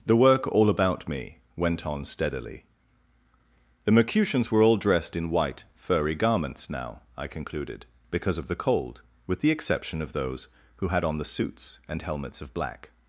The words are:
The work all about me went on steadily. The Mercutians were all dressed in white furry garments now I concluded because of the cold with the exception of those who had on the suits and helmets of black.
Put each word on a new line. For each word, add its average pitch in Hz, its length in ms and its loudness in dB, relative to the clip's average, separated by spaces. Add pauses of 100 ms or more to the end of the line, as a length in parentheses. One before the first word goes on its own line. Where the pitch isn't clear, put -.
The 110 120 6
work 131 320 6
all 107 200 6
about 95 400 2
me 65 300 -8 (180)
went 85 300 0
on 73 200 -4
steadily. 67 600 -6 (1200)
The 104 60 2
Mercutians 117 580 2
were 110 140 6
all 113 140 6
dressed 90 380 0
in 82 140 -2
white 80 360 -2 (100)
furry 78 400 0
garments 90 560 -2
now 62 300 -10 (140)
I 73 120 -8
concluded 73 580 -8 (240)
because 87 300 -2
of 76 80 -10
the 87 80 -2
cold 71 480 -2 (240)
with 90 140 -2
the 151 100 4
exception 82 500 -2
of 76 140 -8
those 65 340 -4 (280)
who 92 120 -6
had 87 160 0
on 78 140 -2
the 76 80 -6
suits - 600 -6
and 78 140 -8
helmets 71 400 -8
of 71 140 -14
black. 65 380 -8 (180)